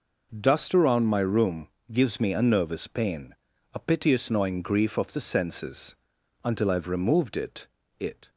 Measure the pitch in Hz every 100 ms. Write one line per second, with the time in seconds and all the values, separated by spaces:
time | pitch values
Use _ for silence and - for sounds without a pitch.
0 | _ _ _ 107 113 151 - 185 151 120
1 | 113 104 95 107 104 82 76 _ - 113
2 | 127 - 107 92 120 104 82 80 - -
3 | 110 80 64 - _ _ _ - - 165
4 | 160 123 - 110 95 92 87 104 107 -
5 | 98 147 - 90 87 - 71 65 - -
6 | _ _ _ _ 120 113 101 90 85 90
7 | 95 170 123 - 65 - - _ _ _
8 | 92 - -